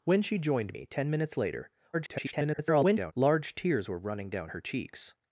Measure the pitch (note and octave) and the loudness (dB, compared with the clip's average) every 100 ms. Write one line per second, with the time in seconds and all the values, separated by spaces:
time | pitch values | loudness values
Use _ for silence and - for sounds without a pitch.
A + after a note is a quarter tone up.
0 | - G3 G#3 G#3 D3+ C3 G#2 - - - | 4 2 4 0 2 0 0 -8 -6 -4
1 | C#3+ D#3 D#3 - G2 B1 - _ _ E3 | 0 0 0 0 -2 -2 -10 _ _ -6
2 | D#3 - - - D3 D3+ D3+ D3+ E3+ D3+ | -4 -8 -4 -2 -2 -2 4 6 6 4
3 | E2+ B2 C3+ D#3 C#3+ - F3+ C3 F#2 F2 | 0 2 4 4 0 -4 0 0 0 -6
4 | G2+ G#2 G2 F#2+ D#2+ F2 - C3 - - | -4 -6 -4 -6 -6 -8 -6 -6 -6 -14
5 | - _ _ | -18 _ _